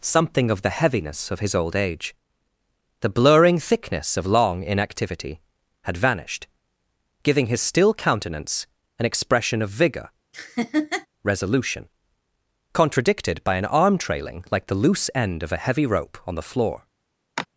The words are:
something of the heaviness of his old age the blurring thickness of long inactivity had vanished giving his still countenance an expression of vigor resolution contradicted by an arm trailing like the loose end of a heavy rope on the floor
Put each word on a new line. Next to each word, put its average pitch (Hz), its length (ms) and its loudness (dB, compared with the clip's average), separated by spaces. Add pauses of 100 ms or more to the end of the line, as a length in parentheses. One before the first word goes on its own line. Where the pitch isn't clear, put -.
something 151 460 2
of 98 140 0
the 95 80 0
heaviness 92 580 -2
of 95 120 -6
his 104 120 -2
old 85 220 0
age 95 400 -4 (840)
the 113 80 0
blurring 156 500 6
thickness - 580 -2
of 90 100 -2
long 95 380 2
inactivity 92 800 -4 (420)
had 87 140 -6
vanished 101 500 -2 (760)
giving 139 240 2
his 117 140 0
still 202 320 2
countenance 101 720 -4 (320)
an 113 80 0
expression 117 560 0
of 107 80 -4
vigor 117 420 0 (1120)
resolution 101 640 -2 (840)
contradicted 139 720 0
by 95 120 0
an 92 100 0
arm 180 320 2
trailing 76 540 -6
like 98 160 -2
the 98 140 0
loose 160 340 2
end 95 260 -2
of 82 100 -6
a 90 120 -4
heavy 135 240 0
rope 95 400 -2
on 92 80 -6
the 80 140 -8
floor 98 320 -2 (760)